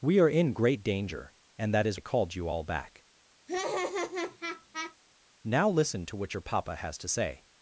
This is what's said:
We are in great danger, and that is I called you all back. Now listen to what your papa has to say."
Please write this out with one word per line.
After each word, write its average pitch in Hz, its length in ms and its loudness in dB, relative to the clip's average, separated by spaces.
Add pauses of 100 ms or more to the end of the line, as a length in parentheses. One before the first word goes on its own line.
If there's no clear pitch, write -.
We 175 160 6
are 165 100 8
in 151 240 4
great 120 280 4
danger, 98 540 -2 (240)
and 107 160 0
that 107 100 4
is 104 140 0
I - 40 -10
called 104 340 0
you 90 140 -4
all 82 160 -2
back. 78 400 -6 (2500)
Now 135 240 2
listen 151 380 0
to - 100 -10
what 98 200 -6
your 95 80 -6
papa 92 320 -4
has 80 240 -8
to 90 100 -8
say." 80 360 -4 (180)